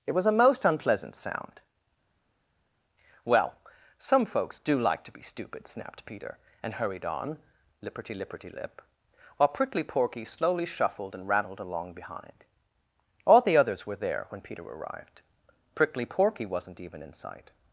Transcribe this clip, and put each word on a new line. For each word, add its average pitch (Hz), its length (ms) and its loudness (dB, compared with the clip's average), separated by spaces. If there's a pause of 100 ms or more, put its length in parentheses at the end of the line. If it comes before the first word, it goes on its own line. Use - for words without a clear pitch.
It 139 60 -4
was 180 120 0
a 214 60 6
most 240 340 6
unpleasant 139 500 2
sound. - 460 -10 (1600)
"Well, 117 300 4 (420)
some 262 300 4
folks - 320 -2
do 143 220 2
like 95 240 2
to - 80 -14
be - 100 -20
stupid," - 460 -12
snapped - 360 -14
Peter - 360 -12 (220)
and 110 100 -6
hurried 98 320 -4
on, 82 320 -4 (460)
lipperty 107 340 -10
lipperty - 340 -10
lip, - 300 -12 (560)
while 143 120 6
Prickly 262 340 -2
Porky 120 420 -2
slowly 170 400 0
shuffled 101 480 -2
and 95 160 -10
rattled 101 320 0
along 90 320 -6
behind. - 540 -14 (800)
All 233 160 10
the 170 140 4
others 117 280 4
were 101 120 -6
there 87 340 -2
when 101 100 -10
Peter - 220 -12
arrived. - 580 -12 (540)
Prickly 131 320 0
Porky 196 400 0
wasn't 90 340 -6
even 80 220 -12
in 67 100 -16
sight. - 380 -16 (220)